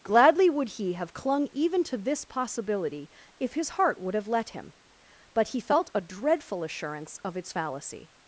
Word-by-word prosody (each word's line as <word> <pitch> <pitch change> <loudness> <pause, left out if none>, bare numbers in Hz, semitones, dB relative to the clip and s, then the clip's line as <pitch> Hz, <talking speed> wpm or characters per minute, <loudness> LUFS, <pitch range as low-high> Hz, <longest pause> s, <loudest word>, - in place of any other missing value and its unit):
Gladly 310 - +8
would 290 -6 0
he 190 -3 -3
have 175 -1 -7
clung 280 +1 0
even 345 +5 +2
to 260 -5 -4
this 275 +7 -2
possibility, 205 - -3 0.3
if 255 -1 -3
his 320 +1 -1
heart 360 0 +2
would 185 +2 -4
have 215 -1 -2
let 230 -1 0
him; - - -13 0.6
but 225 -2 +3
he 255 - -3
felt 300 - +2
a 205 - +1
dreadful 200 - -1
assurance 155 -1 -7
of 185 -2 -6
its 180 0 -7
fallacy. 155 -5 -6
225 Hz, 180 wpm, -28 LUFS, 185-290 Hz, 0.6 s, Gladly